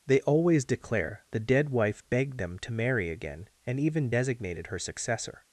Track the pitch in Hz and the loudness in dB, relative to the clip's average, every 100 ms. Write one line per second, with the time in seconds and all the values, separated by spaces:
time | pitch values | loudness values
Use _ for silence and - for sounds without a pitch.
0 | - 135 - 151 170 160 123 127 - 110 | 4 2 4 4 6 4 2 -4 0 -2
1 | 80 104 _ 113 110 131 147 123 107 - | -2 -6 _ -4 4 4 4 2 2 0
2 | _ 123 139 127 87 90 - 113 120 127 | _ -2 -2 -4 -6 -6 -6 -2 0 0
3 | 85 80 78 76 101 _ - 127 156 156 | -2 -6 -8 -10 -16 _ -6 0 0 0
4 | 131 117 127 117 95 82 85 92 - - | 0 2 0 -2 -4 -6 -8 -8 -8 -6
5 | - 117 - - _ | -4 -4 -6 -12 _